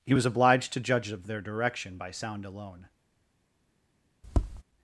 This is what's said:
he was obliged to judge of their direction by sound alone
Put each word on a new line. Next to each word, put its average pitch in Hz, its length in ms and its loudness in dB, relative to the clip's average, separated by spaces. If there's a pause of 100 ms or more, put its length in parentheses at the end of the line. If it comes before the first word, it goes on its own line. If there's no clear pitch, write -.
he 131 120 4
was 131 100 6
obliged 127 480 6
to 131 80 -4
judge 113 300 0
of 95 160 -10
their 107 160 -6
direction 107 560 -4
by 92 160 -12
sound 107 320 -8
alone 95 420 -14 (2000)